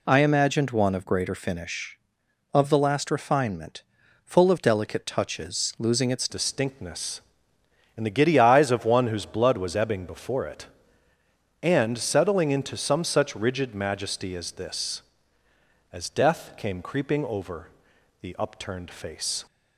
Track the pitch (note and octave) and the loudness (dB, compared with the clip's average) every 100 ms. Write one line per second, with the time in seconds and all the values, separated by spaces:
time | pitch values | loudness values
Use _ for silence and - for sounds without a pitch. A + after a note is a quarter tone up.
0 | - C3+ D3 D3 C#3+ D3+ C#3 A#2 G2 F#2+ | 4 4 6 4 2 2 0 2 2 0
1 | - F#2+ F2+ F#2 - F2 E2+ - - - | -2 -2 0 -4 -6 -6 -8 -10 -12 -16
2 | _ _ _ _ _ D3 C#3 D3 C#3+ C#3+ | _ _ _ _ _ 2 4 2 2 0
3 | - D3+ - C#3+ A#2+ E2+ D#2 - _ _ | -4 -6 0 0 0 -4 -10 -16 _ _
4 | _ _ _ - F#3 F3 - G#2+ G#2+ - | _ _ _ 4 6 4 2 2 -2 -6
5 | - - G2+ - D#2+ - - - A#2 A#2+ | -4 -4 -4 -6 -8 -6 -6 -2 -2 0
6 | B2+ B2+ - - - - C3+ - F2 D#2+ | 0 -2 -6 -6 -6 -4 -6 -6 -14 -10
7 | - - _ _ _ _ _ _ _ - | -10 -12 _ _ _ _ _ _ _ -6
8 | A2 G2+ D#3 D3 A#2 C3+ C#3+ B2 A2+ A#2+ | -2 2 4 8 8 8 6 2 4 4
9 | A#2+ A2 - A2 B2 A2+ F#2 G2+ A2 G2 | 2 -2 -6 2 2 2 -2 -2 -2 -4
10 | E2+ E2 - C3 D#2 - - _ _ _ | -8 -12 -6 -6 -6 -12 -18 _ _ _
11 | _ _ _ _ _ _ D#3+ E3+ A2+ A#2+ | _ _ _ _ _ _ 0 2 2 -2
12 | - C#3+ E3+ G3 D#3 C#3 C3+ C3 - D3 | 2 2 4 2 2 0 -2 -8 -2 0
13 | F3 D3+ C#3+ - A2+ C3 C3 G2 G2+ G2 | 2 0 0 0 -2 0 -6 -4 -4 -4
14 | G2 - F#2+ F2+ E2+ - F2 - - - | -6 -8 -8 -8 -10 -10 -10 -8 -8 -10
15 | _ _ _ _ _ _ _ _ _ F2+ | _ _ _ _ _ _ _ _ _ -14
16 | - - C3+ E3 - - G#2+ F2+ - C#3 | -8 2 2 2 -10 -10 -8 -6 -6 -6
17 | C#3 D3 C#3+ G#2 F#2 E2 - _ _ _ | -2 -4 -2 -6 -8 -14 -16 _ _ _
18 | _ _ F#2 F2+ G#2 - - F#2 F2 - | _ _ -14 -6 -6 -6 -10 -10 -12 -14
19 | E2+ D#2 - - - _ _ | -14 -10 -8 -8 -10 _ _